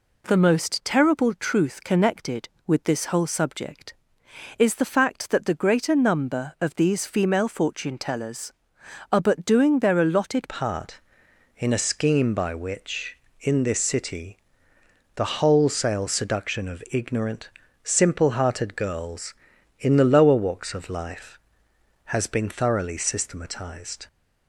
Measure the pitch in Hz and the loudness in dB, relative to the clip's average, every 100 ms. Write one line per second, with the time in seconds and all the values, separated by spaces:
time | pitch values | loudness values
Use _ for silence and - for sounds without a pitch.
0 | _ _ - 196 180 160 - - - 254 | _ _ 0 4 6 4 0 -6 0 4
1 | 311 311 277 202 - 226 143 - - 180 | 4 4 0 -2 -2 0 0 -4 0 2
2 | 214 - - 120 - _ - 156 - 151 | 2 0 -8 -8 -10 _ -2 0 2 -2
3 | - 175 170 - 156 - - - - _ | 0 -2 -2 -2 -2 -4 -12 -12 -20 _
4 | _ _ _ - - - 233 - 254 269 | _ _ _ -20 -20 2 2 2 0 2
5 | 262 - - - - 160 190 240 - 302 | 2 -2 -2 -2 0 0 2 0 2 2
6 | 240 160 135 127 135 _ 165 - 170 196 | 4 2 -2 -4 -8 _ -6 0 0 0
7 | - 214 190 190 220 - 156 - 147 131 | -2 0 2 2 0 0 -2 -2 -10 -8
8 | - 120 113 117 - _ _ _ - - | -6 -6 -8 -12 -14 _ _ _ -20 -20
9 | - 202 190 175 175 226 285 285 214 180 | 0 2 2 0 2 4 4 4 2 2
10 | 165 185 196 254 - - 123 82 - - | 2 0 -2 -6 -6 -6 -4 -4 -10 -20
11 | _ _ _ _ _ _ 120 113 - - | _ _ _ _ _ _ -2 0 -2 -2
12 | 151 147 123 101 87 82 92 98 - - | 2 2 2 0 -4 -6 -8 -10 -10 -12
13 | - - _ _ - 139 123 110 - 131 | -12 -18 _ _ -2 0 0 -2 -2 -4
14 | - 87 87 - _ _ _ _ _ _ | -6 -12 -12 -18 _ _ _ _ _ _
15 | _ - 110 - 151 151 147 - 120 101 | _ -6 -6 0 4 4 4 0 -2 -2
16 | 98 - 101 107 - - 92 87 - 123 | -4 -4 -4 -4 -4 -8 -8 -10 -6 -6
17 | 117 120 110 110 - - _ _ - - | -4 -4 -4 -6 -14 -20 _ _ -4 2
18 | 175 - 156 120 127 - 110 - 101 85 | 2 4 2 4 0 0 -8 -4 -4 -4
19 | 85 82 - - _ _ _ _ 135 139 | -8 -10 -14 -16 _ _ _ _ 2 4
20 | 131 143 156 127 95 87 - 92 87 90 | 6 8 6 4 0 -6 -10 -10 -8 -8
21 | 85 92 - - _ _ _ _ _ _ | -8 -12 -18 -20 _ _ _ _ _ _
22 | - 113 107 110 107 - 123 110 87 85 | -6 -4 -2 -2 -4 -2 0 0 -2 -6
23 | - 107 - 87 85 - 90 80 87 - | -6 -6 -8 -10 -12 -12 -12 -14 -14 -14
24 | - _ _ _ | -16 _ _ _